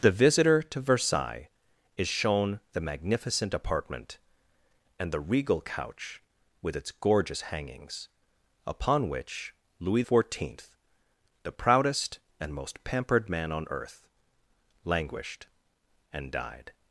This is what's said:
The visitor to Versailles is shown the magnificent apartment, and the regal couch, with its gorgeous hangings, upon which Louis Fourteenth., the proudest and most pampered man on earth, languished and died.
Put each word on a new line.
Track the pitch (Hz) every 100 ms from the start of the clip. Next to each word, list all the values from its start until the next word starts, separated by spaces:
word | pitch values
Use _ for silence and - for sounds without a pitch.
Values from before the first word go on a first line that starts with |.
The | 110
visitor | 95 135 151 160 156
to | 156 139
Versailles | 135 127 - 78 64 57 - _ _ _ _
is | - 92
shown | - 110 101 101 101 _
the | -
magnificent | 82 71 85 113 120 - 104
apartment, | 80 - 80 - 62 - - _ _ _ _ _ _ _ _
and | 90
the | 78
regal | 76 127 139 82
couch, | - - 62 - - - _ _ _ _
with | 85
its | 73 -
gorgeous | - 101 104 90 69
hangings, | - 80 71 - 73 - - _ _ _ _ _
upon | - - - 147 98
which | 65 - - - _ _ _
Louis | 87 113
Fourteenth., | 120 120 - - 73 58 - _ _ _ _ _ _ _
the | -
proudest | - 123 127 139 143 - - _ _
and | 76
most | 71 67 -
pampered | - 127 127 120 104
man | 85 80
on | 78 80
earth, | 69 60 - _ _ _ _ _ _ _ _
languished | 85 85 76 58 - - - _ _ _ _ _ _
and | 73 69
died. | 64 - 58 - _ _